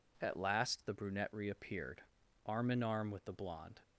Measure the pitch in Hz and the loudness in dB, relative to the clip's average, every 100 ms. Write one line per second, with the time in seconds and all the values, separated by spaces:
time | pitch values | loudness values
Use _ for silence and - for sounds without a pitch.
0 | _ - 110 - 95 104 127 - - 101 | _ -4 -2 0 2 4 4 0 -2 -2
1 | 101 98 101 107 104 98 - 98 67 - | 0 0 0 0 -2 -4 -4 -4 -4 -8
2 | - _ _ _ - 110 123 123 113 110 | -16 _ _ _ -2 2 4 4 4 2
3 | 107 98 - 92 95 82 78 - - | 0 -2 -6 -4 -4 -4 -8 -14 -20